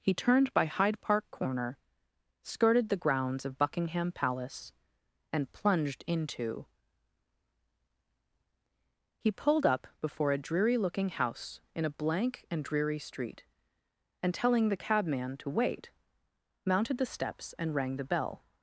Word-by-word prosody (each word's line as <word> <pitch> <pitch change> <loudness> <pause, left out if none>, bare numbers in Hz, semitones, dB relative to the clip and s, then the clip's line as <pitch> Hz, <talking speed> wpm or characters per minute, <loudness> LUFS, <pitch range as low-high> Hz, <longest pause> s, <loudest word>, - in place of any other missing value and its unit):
He 190 - +2
turned 260 +7 +5
by - - +6
Hyde 205 +6 +2
Park 210 0 +1
Corner, 125 0 -3 0.6
skirted 230 0 +4
the 195 -4 -1
grounds 135 -2 +1
of 135 0 -7
Buckingham 170 +4 0
Palace 125 - -3 0.6
and 145 -4 -1
plunged 160 -10 +1
into. 155 -9 -3 2.5
He 220 - +2
pulled 295 +8 +3
up 130 - +2
before 150 -1 -1
a 140 - +3
dreary 190 - +2
looking 195 -2 0
house 125 -9 -3 0.2
in 160 - -1
a 150 -1 -3
blank 175 +12 -1
and 160 -3 -2
dreary 150 +1 0
street, 125 -5 -8 0.8
and 180 0 +2
telling 240 0 +3
the 200 - +1
cabman 145 -12 0
to - - -7
wait, 235 - -1 0.7
mounted 205 +8 +2
the 260 - +1
steps - - -6
and 160 -2 -2
rang 135 -1 -1
the 140 - -4
bell. - - -2
160 Hz, 135 wpm, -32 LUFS, 140-210 Hz, 2.5 s, by